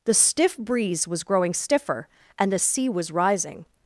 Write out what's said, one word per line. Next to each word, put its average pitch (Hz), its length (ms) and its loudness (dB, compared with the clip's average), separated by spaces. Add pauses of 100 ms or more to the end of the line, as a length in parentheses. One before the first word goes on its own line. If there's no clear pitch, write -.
The 226 80 4
stiff - 440 4
breeze 220 500 -2
was 165 160 -6
growing 180 300 2
stiffer - 540 -2 (300)
and 196 140 0
the 190 80 0
sea 262 300 0
was 175 220 -4
rising. 175 540 -2 (200)